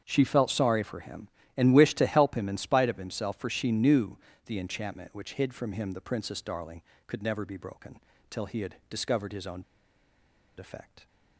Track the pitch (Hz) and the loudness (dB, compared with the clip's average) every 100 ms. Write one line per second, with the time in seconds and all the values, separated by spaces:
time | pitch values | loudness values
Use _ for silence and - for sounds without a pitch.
0 | - - 131 143 131 - 127 110 104 92 | 0 2 4 4 2 2 2 2 -2 -10
1 | - - - _ _ - 127 131 151 - | -14 -16 -16 _ _ 2 8 10 8 6
2 | 131 151 143 123 98 98 - 135 127 95 | 4 4 4 2 -4 -6 0 2 2 -2
3 | 92 - 104 - 120 - 127 110 131 143 | -10 -6 -6 -6 -6 -4 0 2 6 4
4 | 98 98 _ _ - 104 90 - 104 - | 2 -10 _ _ -8 -8 -6 -8 -8 -10
5 | 87 104 98 - 135 - 117 95 101 92 | -14 -14 -12 -4 -4 -4 -6 -4 -6 -8
6 | - 117 - 101 - 85 82 82 _ _ | -6 -6 -4 -10 -6 -8 -8 -14 _ _
7 | - 113 107 107 98 95 - - - - | -10 -4 -4 -4 -6 -10 -12 -14 -18 -20
8 | _ _ _ 120 101 113 95 - _ 110 | _ _ _ -8 -6 -6 -8 -10 _ -10
9 | - 117 98 101 92 90 - _ _ _ | -2 -2 -2 -8 -10 -12 -14 _ _ _
10 | _ _ _ _ _ - 98 - - - | _ _ _ _ _ -20 -14 -16 -16 -20
11 | _ _ _ | _ _ _